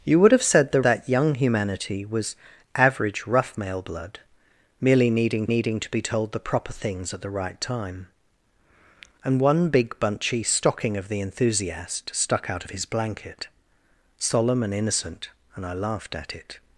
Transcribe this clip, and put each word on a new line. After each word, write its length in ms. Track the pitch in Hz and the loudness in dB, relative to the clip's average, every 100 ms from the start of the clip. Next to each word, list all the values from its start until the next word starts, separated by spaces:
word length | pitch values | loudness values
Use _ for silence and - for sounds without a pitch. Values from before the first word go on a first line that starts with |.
You 160 | - 160 | 4 6
would 120 | 208 | 8
have 120 | 254 | 6
said 280 | - 165 139 | 6 4 6
the 100 | 139 | 4
that 260 | 123 110 - | 4 2 2
young 280 | 127 156 131 | 2 2 2
humanity 680 | 131 113 101 95 - 98 | 2 2 0 -4 -4 -6
was 320 | 101 110 107 - - - _ | -4 -4 -4 -10 -20 -20 _
average 540 | - 131 131 107 - - | 4 4 6 -4 -4 0
rough 280 | 123 - - | 0 0 -6
male 260 | 98 92 | -6 -6
blood, 380 | 92 82 82 - _ _ _ _ _ _ | -6 -10 -10 -16 _ _ _ _ _ _
merely 300 | 131 131 120 | 4 6 6
needing 340 | 113 117 110 | 4 2 0
needing 340 | 107 117 113 110 | 0 0 0 -4
to 120 | - | -4
be 120 | 113 | -4
told 300 | - 113 110 | -2 -2 -2
the 80 | 113 | -6
proper 320 | - 117 - | -4 -4 -4
things 420 | - 110 92 90 | -8 -8 -6 -8
at 80 | 92 | -10
the 80 | 101 | -8
right 300 | 98 92 - | -6 -6 -8
time; 480 | - 123 98 92 90 _ _ _ _ _ _ _ _ _ - _ | -6 -6 -6 -10 -16 _ _ _ _ _ _ _ _ _ -20 _
and 180 | 135 131 | -2 2
one 280 | 139 160 175 | 4 4 4
big 260 | 135 117 - | 2 0 -2
bunchy 420 | 110 104 - 120 | -2 -2 -4 -4
stocking 540 | 104 - - - 117 104 | -2 0 0 0 -4 -4
of 120 | 95 | -4
the 120 | 104 | -6
enthusiast 920 | 95 - 120 104 92 82 85 - - | -6 0 0 0 -4 -8 -10 -10 -8
stuck 380 | - - 117 - | -6 -2 -2 -2
out 140 | 90 | -8
of 80 | - | -10
his 160 | 98 - | -10 -6
blanket, 600 | 113 110 98 87 - - _ _ _ _ _ _ _ | -4 -4 -6 -12 -16 -18 _ _ _ _ _ _ _
solemn 460 | - 123 117 127 | -2 2 2 0
and 80 | 107 | 0
innocent, 560 | 101 107 - 85 82 - _ _ | -2 0 -2 -6 -12 -16 _ _
and 120 | - 90 | -12 -8
I 80 | |
laughed 420 | 90 107 107 - 80 | -4 -4 -6 -8 -12
at 180 | 69 | -10
it. 260 | 82 - - _ | -14 -16 -20 _